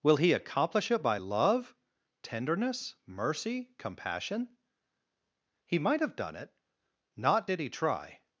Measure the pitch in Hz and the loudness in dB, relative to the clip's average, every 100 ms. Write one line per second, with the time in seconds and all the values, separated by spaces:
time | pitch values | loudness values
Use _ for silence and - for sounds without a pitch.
0 | 147 147 175 117 - 135 165 214 - 233 | 6 6 6 4 2 0 2 0 0 0
1 | 139 104 95 104 151 247 240 _ _ _ | 2 0 0 2 4 2 -2 _ _ _
2 | _ _ - 113 131 170 254 247 - - | _ _ -8 -6 -2 -2 -2 -4 -10 -14
3 | - 95 117 160 226 254 240 - 107 90 | -16 -4 -2 -2 -4 -6 -8 -10 -10 -6
4 | 95 87 - 214 240 _ _ _ _ _ | -6 -6 -4 -6 -6 _ _ _ _ _
5 | _ _ _ _ _ _ _ 170 170 311 | _ _ _ _ _ _ _ 0 2 0
6 | 294 - 87 80 127 _ _ _ _ _ | -2 -4 -8 -8 -16 _ _ _ _ _
7 | _ - 123 208 196 180 135 - 160 90 | _ -2 2 2 0 -4 -4 -2 0 -2
8 | 73 - _ _ | -6 -20 _ _